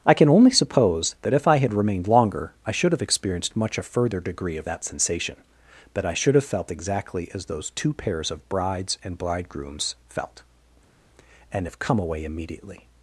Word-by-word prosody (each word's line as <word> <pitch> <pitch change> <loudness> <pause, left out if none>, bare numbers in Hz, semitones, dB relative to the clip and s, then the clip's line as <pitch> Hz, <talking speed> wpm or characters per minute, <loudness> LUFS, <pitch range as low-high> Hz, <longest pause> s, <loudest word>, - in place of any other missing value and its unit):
I 155 - +8
can 160 -1 +7
only 220 - +10
suppose 80 - +3
that - - -2
if 145 +3 +2
I 155 -2 +8
had 130 -6 +1
remained 105 -3 -1
longer 115 -2 +3
I - - -3
should 180 - +2
have 165 - 0
experienced 90 -4 -1
much 110 0 -2
a - - -4
further 120 -6 -1
degree 90 -2 -6
of 80 - -10
that - - -7
sensation 80 +4 -1 0.6
that 100 -1 -3
I 85 - -2
should 140 +11 +2
have 140 -1 +5
felt 140 - -5
exactly 90 +1 -6
as 100 -3 -8
those - - -7
two 150 - -2
pairs 80 - -4
of - - -12
brides 95 0 -3
and 90 -4 -10
bridegrooms 85 -5 -5
felt; - - -10 1.1
and - - -4
have - - -12
come - - +1
away 80 -2 -5
immediately. 80 -5 -12
95 Hz, 190 wpm, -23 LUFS, 85-120 Hz, 1.1 s, only